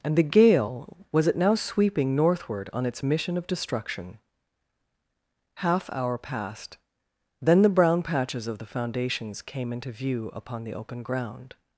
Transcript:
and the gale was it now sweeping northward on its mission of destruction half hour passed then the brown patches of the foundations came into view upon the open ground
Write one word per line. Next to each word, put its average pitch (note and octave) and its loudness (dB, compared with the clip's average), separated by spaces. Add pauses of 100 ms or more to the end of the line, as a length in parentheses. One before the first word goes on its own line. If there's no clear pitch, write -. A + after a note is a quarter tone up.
and D3+ 0
the E3+ 4
gale D3 4
was D#3 4
it E3 2
now F#3+ 4
sweeping G3 0
northward D3+ 0
on B2+ 0
its B2 -4
mission D#3+ 0
of F3 -6
destruction G#2+ -6 (1400)
half - 0
hour B2 -4
passed G#2+ -10 (640)
then E3 6
the G#3 6
brown F3 4
patches C3 -4
of A2 -6
the A2 -10
foundations A#2+ -6
came B2 -8
into B2 -8
view A#2+ -4
upon A2+ -10
the A2 -8
open A#2+ -10
ground B2 -8 (220)